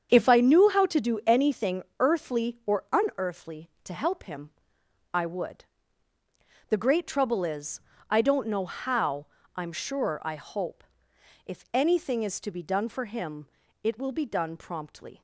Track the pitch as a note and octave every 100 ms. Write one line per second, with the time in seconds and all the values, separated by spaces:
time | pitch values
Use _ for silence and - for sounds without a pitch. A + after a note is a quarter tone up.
0 | _ A#3+ - B3 B3 D#4+ G#4 G4 F#4+ D#4
1 | A3 A3+ - B3 C#4+ B3+ G3 F#3 - _
2 | C4 E4 - A#3+ A#3 A#3 - G3+ _ D#4
3 | G#4+ - F#3 E3+ - D#3 E3 _ - F3
4 | D4 F#4+ - C#3+ D3+ _ _ _ _ _
5 | _ F3 E3+ F3+ E3+ - _ _ _ _
6 | _ _ _ _ _ _ _ G#3 A3+ D#4
7 | - C#4+ B3+ A3 F3 D3+ D3+ - _ _
8 | _ A3 A#3 C#4 A#3 G3+ F3+ - C4 B3
9 | D#3+ C#3+ D#3 _ _ - F3 D#3+ - C#4
10 | G#3+ D3+ D#3 D#3 - G#3 F3+ - _ _
11 | _ _ _ _ - F3+ _ B3+ D4+ F4
12 | - A#3 G#3 - - F3 D#3 F#3+ A3 -
13 | A3 A3+ E3 D3+ - _ _ _ G#3+ G#3+
14 | C4+ B3+ C#4 F#3 D#3+ E3 - E3 D3+ -
15 | B2 F#2+